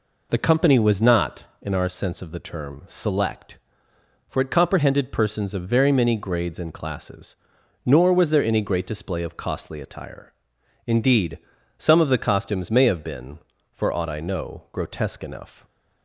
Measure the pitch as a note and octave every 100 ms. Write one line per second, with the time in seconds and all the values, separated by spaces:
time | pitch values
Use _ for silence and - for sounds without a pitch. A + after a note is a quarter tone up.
0 | _ _ _ A#2+ - D#3+ D#3+ C3 G#2+ F#2+
1 | A2+ A#2 D2 - - _ - F#2+ F#2 -
2 | F#2 E2+ E2+ E2 - D#2+ C#2+ C#2 F2+ -
3 | G#2+ F#2+ G2+ - - - _ _ _ _
4 | _ _ _ C3 C3+ F3 F3 E3+ C#3 C#3
5 | B2+ - G#2+ - G2+ F#2+ F2+ B2 C#3 C3+
6 | A#2+ A2+ G2+ F2 F2 E2 E2+ - D#2+ D2
7 | - - - - _ _ _ _ B2 D3
8 | F3+ F3+ D#3+ D3+ G#2+ A2 G2+ F#2 - G#2+
9 | - F2 E2+ - F#2 D2+ - D2+ C2+ -
10 | C#2+ - - _ _ _ _ _ - A#2
11 | A#2+ A#2+ E2+ D#2+ _ _ _ _ - E3
12 | D3 B2+ - G2+ - F#2+ F2 A2+ C3 F2
13 | D#2 C2+ B1+ D#2 _ _ _ _ G#2 E2
14 | D#2+ D2+ E2+ F#2 B1 - _ - E2+ -
15 | G#2+ - C#2+ C2+ - - _ _ _ _